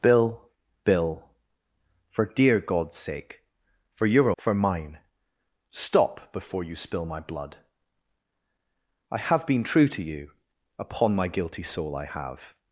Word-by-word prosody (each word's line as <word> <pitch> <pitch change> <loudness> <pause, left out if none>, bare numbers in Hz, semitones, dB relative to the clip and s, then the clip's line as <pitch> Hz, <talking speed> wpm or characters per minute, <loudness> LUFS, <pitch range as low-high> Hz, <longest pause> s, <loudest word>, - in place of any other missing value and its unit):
Bill, 115 -1 +4 0.3
Bill, 85 -4 +1 0.8
for 110 +3 0
dear 130 0 +4
God's 85 -4 -2
sake, - - -4 0.5
for 110 - 0
your 130 +4 +5
for 115 - -1
mine, 85 -7 -2 0.7
stop - - +2
before 95 -2 -7
you 85 0 -11
spill 85 +1 -2
my 80 -1 -8
blood! 75 -3 -11 1.5
I - - -2
have 165 -1 +1
been 130 -6 +1
true 150 +1 +5
to 135 -9 -5
you, 75 -3 -10 0.5
upon 115 -3 0
my 95 -2 0
guilty 85 -2 -5
soul 75 -2 +2
I 70 +1 -7
have!" 65 -4 -11
90 Hz, 130 wpm, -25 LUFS, 80-115 Hz, 1.5 s, your